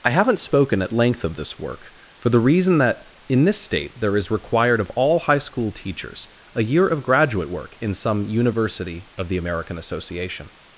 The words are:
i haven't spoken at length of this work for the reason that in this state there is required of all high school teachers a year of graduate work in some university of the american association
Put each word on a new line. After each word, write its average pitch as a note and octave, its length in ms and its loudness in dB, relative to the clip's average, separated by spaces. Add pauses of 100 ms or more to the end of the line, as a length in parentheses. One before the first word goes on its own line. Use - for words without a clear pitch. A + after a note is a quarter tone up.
i B2 60 2
haven't G3 280 2
spoken C#3 440 2
at F#2 100 -4
length A#2 320 2
of D#2+ 120 -4
this D2 240 -8
work - 340 -12 (240)
for - 120 0
the A#2 100 6
reason E3+ 400 4
that B2 280 0 (220)
in C3+ 160 4
this G3+ 160 2
state D2+ 400 -6
there G#2 160 0
is G2+ 140 -2
required A2+ 500 2
of F#2+ 140 -4
all D3 240 2
high D3 200 2
school A2+ 340 -4
teachers - 560 -10 (260)
a A#2+ 80 0
year D3+ 240 2
of D3+ 160 -2
graduate B2 460 2
work D#2 320 -10
in G#2+ 120 -2
some G#2 320 -2
university G#2+ 920 -2
of F2+ 120 -6
the F#2 80 -2
american E2+ 400 -6
association F2 760 -8 (260)